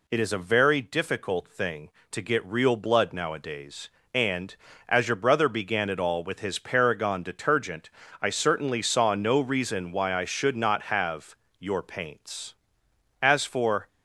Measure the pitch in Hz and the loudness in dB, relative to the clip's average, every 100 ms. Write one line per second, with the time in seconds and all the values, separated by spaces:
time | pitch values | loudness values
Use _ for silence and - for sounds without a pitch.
0 | _ 117 104 101 87 117 139 147 117 160 | _ 0 0 -2 2 4 6 4 -2 -4
1 | - 127 - 90 - - 95 78 76 _ | -2 -6 -2 -4 -4 -4 -4 -4 -14 _
2 | _ - 95 117 92 113 127 113 110 117 | _ -10 -2 -2 0 2 2 2 4 4
3 | 92 92 85 78 80 73 71 - - _ | 4 -2 -6 -6 -10 -12 -12 -16 -18 _
4 | _ 127 110 90 92 - - - - 123 | _ 0 0 -2 -6 -14 -20 -20 0 0
5 | 117 107 117 151 151 110 95 110 101 95 | 2 0 4 4 4 0 -2 -2 0 0
6 | 87 85 85 95 101 - - 127 123 104 | 0 -2 -4 -6 -6 -8 -2 2 4 2
7 | 107 95 87 - - 143 110 80 - - | -2 -2 -6 -6 0 0 0 -12 -14 -20
8 | - - 104 - 151 165 139 120 104 127 | -20 -4 -4 0 0 2 -2 -2 0 2
9 | 113 101 104 139 127 135 120 101 87 95 | 2 2 2 2 2 -2 -2 -4 -4 -2
10 | 95 92 90 - 139 117 110 104 - 104 | 0 -2 -2 -2 -2 0 0 0 0 0
11 | 87 78 - - _ _ 92 92 - - | 0 -4 -12 -20 _ _ -4 -4 -4 -10
12 | 80 - - - - _ _ _ _ _ | -12 -14 -14 -12 -12 _ _ _ _ _
13 | _ _ 131 143 - 131 117 101 - _ | _ _ 2 2 2 0 0 0 -4 _